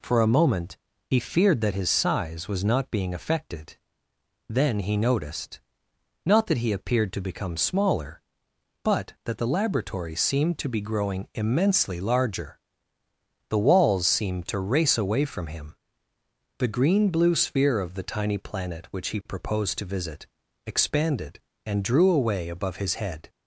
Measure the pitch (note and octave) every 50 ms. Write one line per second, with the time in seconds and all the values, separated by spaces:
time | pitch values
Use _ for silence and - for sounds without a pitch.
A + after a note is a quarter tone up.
0 | - - B2 A#2 A2+ A2 A2+ C#3+ E3+ C#3+ G#2+ F2 F2 F2+ - _ _ _ _ _
1 | _ _ C3 B2 - - - E3+ G3 G3+ D#3+ A2+ G#2+ G#2 F#2+ G2 F#2 - - -
2 | - F3+ E3 A#2+ E2+ D2+ E2 E2 - - G2+ F2+ F#2+ G#2 A#2 C3 C3 _ - G2+
3 | F#2+ F2+ F2+ E2+ - - E3 D3+ - _ F2 D#2 D#2 - - _ _ _ _ _
4 | _ _ _ _ _ _ _ _ _ - G#2+ B2 D3 C#3+ A2 G#2 F2+ F#2+ G#2+ G#2
5 | A2 A#2+ B2+ G#2 D#2+ C#2+ D#2 - - _ - - _ _ _ _ _ _ _ _
6 | _ _ _ _ _ D#3+ G3+ A3 A3 - D#3+ A#2+ A#2 A2+ G#2 F#2+ _ - B2 A2+
7 | A2 G2 - G2+ F#2 F#2 E2 - G#2 F#2 E2+ D#2+ - - - F#3+ G3+ G3+ C3 D#2+
8 | D2+ C#2+ - - _ _ _ _ _ _ _ _ _ _ _ _ _ G#3+ G3+ B2
9 | G2 - - _ _ - A2 - A#2+ A#2 D3 F#3 G#3+ A3+ F3 B2 - - - F#2+
10 | E2+ E2 E2 - - - C#3 C#3 D3 E3+ E3 - - C3+ A#2 A2 G#2 G#2+ G#2+ G#2+
11 | G2+ G2+ F#2+ F#2+ - - _ A2+ G#2+ A2 A#2+ D#3 F#3+ G3+ F#3+ - - - F2+ E2+
12 | F#2 G#2+ B2 B2+ C3 A2+ F#2+ - E2 D2 - _ _ _ _ _ _ _ _ _
13 | _ _ _ _ _ _ _ _ _ _ A2 G#2 G#2 B2+ E3+ F#3+ E3 A#2 G2 F#2
14 | F2+ - - - A2 F#2+ F#2 F2+ F2 - - G2+ F#2+ G2 A#2+ D#3 E3 - - -
15 | G2+ F#2+ G#2+ C3 D3 C#3+ - F#2+ F2 D#2 D#2 D#2 D2 D2+ - _ _ _ _ _
16 | _ _ _ _ _ _ _ _ _ _ _ _ B2+ A#2 G#2+ A#2+ C3 D#3 F#3+ G#3
17 | G#3+ G3 D#3+ E3 E3+ F3 E3+ - - - _ C3+ C#3 C#3+ B2+ G#2 F#2 E2+ F2+ G2
18 | F#2 - - G#2+ G#2 G#2 G#2 G2 _ - - G2 F#2 F2+ E2+ E2+ - - - F#2+
19 | - - - G#2 - - - F2+ - - G#2+ G#2+ G#2 F2+ - - G#2 F2 G2 F#2+
20 | E2 D#2+ D2+ - - _ _ _ _ _ _ _ _ - - - - - - D3
21 | D#3 E3 D3 G2+ E2 D2 - - _ _ _ _ _ G#2+ G#2 G2+ F#2+ A2 A#2 D3+
22 | F#3 F#3+ F3+ D3 A#2+ A2+ G#2 F#2 E2+ E2+ E2+ F2 G2 F#2+ F2+ - G2 F#2+ - -
23 | A2 F#2 D#2 D#2 - - _ _ _